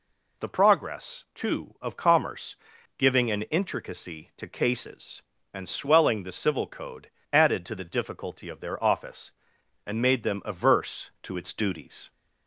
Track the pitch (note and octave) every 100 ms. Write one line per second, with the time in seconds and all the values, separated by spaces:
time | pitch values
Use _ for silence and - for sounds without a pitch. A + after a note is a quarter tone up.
0 | _ _ _ _ G#2+ - G#3 F3 F2 D2
1 | - - _ - A3+ C3 - - B2 -
2 | F3 E3 D#2+ - - - _ - _ -
3 | C3 B2+ A#2+ G#2 G#2 D#3+ F#3+ B2 - F2+
4 | - D#2+ D#2 - F2+ - B2+ B2 - -
5 | - - _ _ _ G2 F#2 - C#3 D#3+
6 | D3+ G#2+ F#2 - D3+ C3+ G2+ - D2 C2
7 | - _ _ D3 D#3 G#2 E2+ G2 E2+ B2
8 | A2 F#2+ F#2 - E2+ D#2 F2 F#2 A2 G2
9 | C2 - - _ _ _ _ _ - A2
10 | B2+ C3 G#2+ G2+ - F2 B2+ A2 - -
11 | - _ - F2+ - - G#2 E2+ - -
12 | - _ _ _